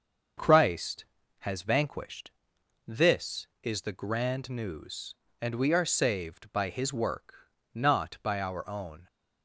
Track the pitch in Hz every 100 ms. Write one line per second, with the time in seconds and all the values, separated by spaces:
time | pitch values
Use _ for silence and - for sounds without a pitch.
0 | _ _ _ - - 156 120 85 - -
1 | - _ _ _ - 95 101 131 147 -
2 | - - - _ _ _ _ _ - 113
3 | 170 113 - - - _ 120 104 107 95
4 | 101 113 123 131 127 123 107 78 - -
5 | - - _ _ 120 117 135 170 165 -
6 | 135 98 82 - - 104 95 - 135 113
7 | 110 - - - _ _ _ 117 139 123
8 | 82 - 110 101 95 90 - 104 90 78
9 | 90 _ _ _